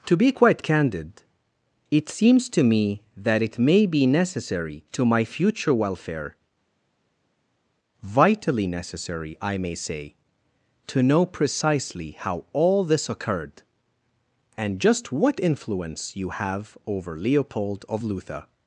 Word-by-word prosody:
To 175 - +4
be 250 +8 +5
quite 235 -8 +5
candid, 135 - 0 0.7
it 150 0 +1
seems 245 +3 +5
to 175 -9 +2
me 105 -3 +2
that 110 +3 +1
it 110 +1 -3
may 170 - +6
be 150 -8 +2
necessary 90 - -1
to 130 - -1
my 115 -1 +4
future 170 - 0
welfare, 90 - -4 1.7
vitally 135 - +3
necessary, 85 -2 -8
I 100 -1 -3
may 90 -2 -5
say, 75 -2 -8 0.7
to 130 - 0
know 150 +8 +5
precisely 145 - -2
how - - -6
all 185 +6 +3
this 155 -3 +1
occurred, - - -6 0.9
and 105 -4 -4
just 235 - +2
what 275 +3 +1
influence 100 - -3
you 95 -2 -6
have 100 +1 -6
over 95 -6 -6
Leopold 105 - -2
of 110 +1 -5
Lutha. 100 -5 -7
115 Hz, 125 wpm, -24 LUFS, 95-160 Hz, 1.7 s, may